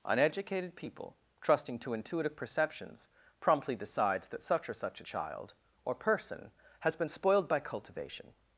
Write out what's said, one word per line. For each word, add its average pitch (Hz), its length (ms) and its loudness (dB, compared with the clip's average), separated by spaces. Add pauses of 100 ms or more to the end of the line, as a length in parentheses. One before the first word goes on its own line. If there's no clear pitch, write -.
Uneducated 180 680 2
people, - 400 -12 (260)
trusting 135 380 2
to 127 140 -4
intuitive 151 420 -2
perceptions, - 720 -4 (320)
promptly 143 360 4
decides 101 540 0
that - 140 -8
such 165 260 0
or 156 40 -4
such - 280 -6
a - 40 -14
child, 78 500 -6 (320)
or 123 100 -2
person, - 560 -2 (300)
has 160 140 2
been 160 140 -2
spoiled 190 400 4
by 151 100 4
cultivation. - 680 -8 (300)